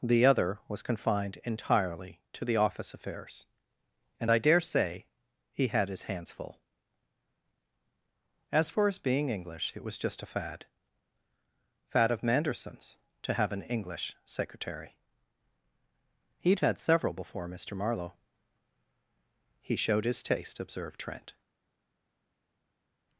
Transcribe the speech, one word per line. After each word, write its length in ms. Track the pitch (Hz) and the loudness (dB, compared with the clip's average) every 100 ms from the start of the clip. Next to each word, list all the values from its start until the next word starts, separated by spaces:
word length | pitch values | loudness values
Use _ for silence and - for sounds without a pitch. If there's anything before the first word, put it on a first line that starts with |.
The 220 | 117 120 | 4 6
other 340 | 127 120 90 101 - | 8 6 2 -2 -6
was 140 | 104 | -6
confined 560 | - 117 - 101 101 - | -2 -2 0 0 -2 -6
entirely 760 | - 110 - 113 92 85 92 90 _ | -6 -6 2 2 2 -4 -10 -14 _
to 100 | - | -6
the 140 | 123 110 | 0 2
office 380 | 107 - - | 2 0 -8
affairs, 500 | - - 85 - - - _ _ _ _ _ _ _ | -6 -10 -10 -10 -14 -14 _ _ _ _ _ _ _
and 120 | 117 | 2
I 80 | 117 | 4
dare 240 | 147 175 | 6 6
say 460 | - 135 90 87 - _ _ _ _ | 4 2 0 -4 -12 _ _ _ _
he 160 | - 127 | -2 2
had 220 | 117 98 | 2 0
his 140 | 95 | -2
hands 280 | - 92 85 | -4 -6 -6
full. 300 | - 85 - _ _ _ _ _ _ _ _ _ _ _ _ _ _ _ _ _ _ _ | -8 -10 -12 _ _ _ _ _ _ _ _ _ _ _ _ _ _ _ _ _ _ _
As 200 | 151 160 | 2 2
for 160 | - 208 | 2 0
his 120 | 190 | 0
being 300 | 131 131 147 | 0 0 0
English, 480 | 101 87 82 - - | -4 -6 -8 -8 -6
it 80 | |
was 140 | 104 - | -6 -2
just 240 | 107 - | -2 -2
a 40 | - | -4
fad 400 | 101 85 78 - _ _ _ _ _ _ _ _ _ _ _ _ | -6 -6 -10 -18 _ _ _ _ _ _ _ _ _ _ _ _
fad 260 | 127 113 | 2 2
of 100 | 117 | 2
Manderson's 760 | 117 131 165 120 - 87 - - _ _ | 2 2 0 -2 -4 -6 -10 -10 _ _
to 100 | - | -4
have 220 | 107 101 | 0 0
an 80 | 98 | -2
English 520 | - 117 90 85 - - - | -4 -6 -4 -8 -8 -10 -4
secretary. 720 | - 95 - - 80 80 _ _ _ _ _ _ _ _ _ _ _ _ _ _ _ | -2 -4 -6 -10 -8 -12 _ _ _ _ _ _ _ _ _ _ _ _ _ _ _
He'd 220 | 170 196 | 2 4
had 180 | 131 101 | 2 2
several 360 | - 165 107 | 4 4 2
before 340 | 85 90 101 87 | -4 -8 -8 -6
Mister 260 | 90 - | -4 -4
Marlowe." 440 | 95 107 107 87 _ _ _ _ _ _ _ _ _ _ _ _ _ _ _ | -2 -2 -2 -6 _ _ _ _ _ _ _ _ _ _ _ _ _ _ _
"He 160 | - 110 | -4 -2
showed 260 | - 104 | 2 2
his 180 | 113 123 | 2 0
taste," 380 | - 95 - - | 0 -2 -2 -8
observed 420 | 95 - 82 - | -6 -6 -8 -8
Trent. 360 | - - - _ _ _ _ _ _ _ _ _ _ _ _ _ _ _ _ _ _ | -10 -10 -14 _ _ _ _ _ _ _ _ _ _ _ _ _ _ _ _ _ _